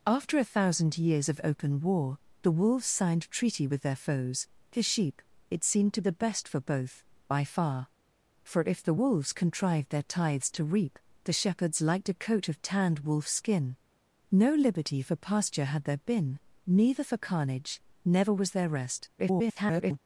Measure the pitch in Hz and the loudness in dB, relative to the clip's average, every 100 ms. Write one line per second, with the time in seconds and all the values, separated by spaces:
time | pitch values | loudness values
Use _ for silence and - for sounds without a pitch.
0 | - 262 - 302 233 214 190 165 160 165 | 2 0 2 0 2 2 2 2 0 2
1 | 165 151 143 151 160 147 147 143 170 185 | 2 2 0 -2 -2 -2 -2 -2 0 0
2 | 135 143 - - 185 160 214 254 - - | -2 -8 -14 -2 0 2 2 2 -2 0
3 | 185 165 - - 240 - 139 139 143 135 | 2 0 -2 -2 -2 0 -2 0 -2 -4
4 | - 135 127 127 - - - 240 208 - | -2 -2 -2 -4 -8 -14 -8 -4 -2 0
5 | 160 - _ - _ 175 - 208 202 214 | -2 -4 _ -20 _ -4 0 2 2 2
6 | 190 165 226 190 - 147 - 139 127 - | -2 -2 -2 -4 -4 -6 -2 -2 -4 -10
7 | - - _ 139 143 - 160 131 127 _ | -20 -20 _ -2 0 -2 -2 -2 -8 _
8 | _ _ _ _ - 180 165 180 - 160 | _ _ _ _ -4 0 0 -2 0 2
9 | 269 190 139 - 175 - 185 160 139 147 | 2 2 -2 -2 -2 0 0 0 0 -4
10 | - 175 165 139 - - 156 202 175 - | -4 -2 0 0 -4 -4 0 0 -2 -6
11 | _ - - 165 202 175 175 - 156 185 | _ -10 -4 -2 -2 0 -2 0 0 0
12 | 202 180 - 220 175 151 - 202 185 151 | -2 -6 -2 -2 -2 -6 -2 0 2 0
13 | 143 151 - - - 190 131 131 _ _ | 0 -2 -2 -4 0 0 0 -6 _ _
14 | _ _ _ 190 240 302 269 170 147 139 | _ _ _ 4 6 4 2 2 -2 -4
15 | 131 160 - 208 196 - 139 151 143 143 | -2 -6 -2 -2 0 -2 -2 -2 -2 -4
16 | - 233 143 139 - - - 185 233 269 | -2 0 0 -4 -12 -12 2 4 4 2
17 | 277 226 - 175 139 131 - - - - | -2 -4 -2 -2 0 -2 -8 -14 -16 -4
18 | 175 180 202 196 190 190 175 147 127 - | 2 2 4 2 0 0 0 -2 -4 -8
19 | - - 185 185 226 - 208 165 196 143 | -12 -4 0 2 0 0 -2 0 0 -4